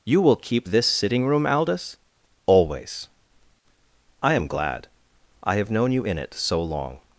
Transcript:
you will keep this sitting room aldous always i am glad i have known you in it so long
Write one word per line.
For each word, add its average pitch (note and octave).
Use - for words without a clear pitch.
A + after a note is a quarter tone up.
you D#3
will D3
keep -
this A2
sitting B2
room D3
aldous E3
always D#2
i D3+
am E2+
glad C#2+
i G2
have G#2
known A#2
you B2+
in F2
it -
so -
long C#2+